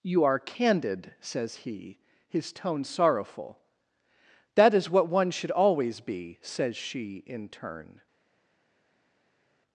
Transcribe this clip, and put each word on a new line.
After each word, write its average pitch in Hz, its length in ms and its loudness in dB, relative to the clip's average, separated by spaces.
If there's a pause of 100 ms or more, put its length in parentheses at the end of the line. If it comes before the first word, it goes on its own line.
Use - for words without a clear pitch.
"You 175 200 2
are 135 160 2
candid,'" 135 800 -2
says 117 360 -6
he, 95 420 -12 (280)
his - 240 -6
tone 160 320 -6
sorrowful. 127 760 -2 (960)
"That 208 180 8
is 175 160 2
what 175 180 4
one 180 220 2
should 160 220 -6
always 151 480 2
be," 87 420 -8
says 127 340 -4
she 101 520 -10
in 113 220 -10
turn. 85 520 -14 (1700)